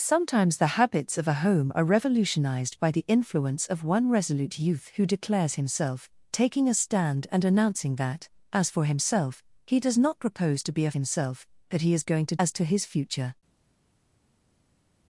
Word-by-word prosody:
Sometimes 240 - +3
the 165 +7 +2
habits 175 - +1
of 165 - -3
a 150 -2 +1
home 165 -8 +2
are 165 - +3
revolutionized 165 - +1
by 165 - +2
the 160 +1 -2
influence 165 - +1
of 175 -3 -5
one 215 +10 +2
resolute 155 - 0
youth 155 -3 -3
who 205 - +2
declares 195 -5 0
himself, 135 -1 -3 0.2
taking 255 +4 +2
a 245 - +3
stand 165 - 0
and 185 0 +1
announcing 190 -8 +2
that, 135 +4 -5 0.2
as 190 -5 +1
for 165 -3 0
himself, 150 - 0 0.2
he 260 +1 +3
does 250 -2 +1
not 305 +5 +2
propose 170 - -2
to - - -4
be 155 0 -1
a 155 - -1
himself, 135 -1 -3 0.2
that 175 -4 -1
he 170 +1 +3
is 160 - 0
going 155 -1 0
to 170 - -3
as 180 -3 +3
to 180 - -1
his 200 +5 0
future. 135 -6 -4
165 Hz, 175 wpm, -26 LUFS, 145-210 Hz, 0.2 s, Sometimes